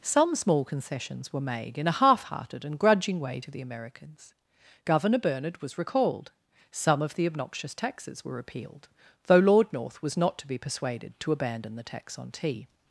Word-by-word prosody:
Some 310 +3 +4
small 160 - +2
concessions 130 - -8
were 140 - -4
made 120 -3 -6
in 150 +3 -2
a - - +5
half 265 +4 +6
hearted 130 +1 -10
and 150 0 -7
grudging 205 -3 +4
way 130 -4 -6
to 130 +3 -13
the 130 - -10
Americans. 125 +5 -14 0.5
Governor 205 +10 +3
Bernard 160 - -3
was 140 +2 -10
recalled. 255 +9 0 0.4
Some 150 -2 +2
of 150 0 -3
the 170 - 0
obnoxious 150 -7 -5
taxes - - -7
were - - -9
repealed, - - -12 0.4
though 180 -1 +9
Lord 200 +2 +6
North 135 +3 -8
was 150 +1 -4
not 175 +1 +1
to 145 - -11
be 130 -2 -6
persuaded 125 -2 -6
to 155 - -3
abandon 115 -7 -3
the 115 - -11
tax - - -12
on 60 0 -12
tea. - - -6
145 Hz, 185 wpm, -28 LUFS, 130-180 Hz, 0.5 s, though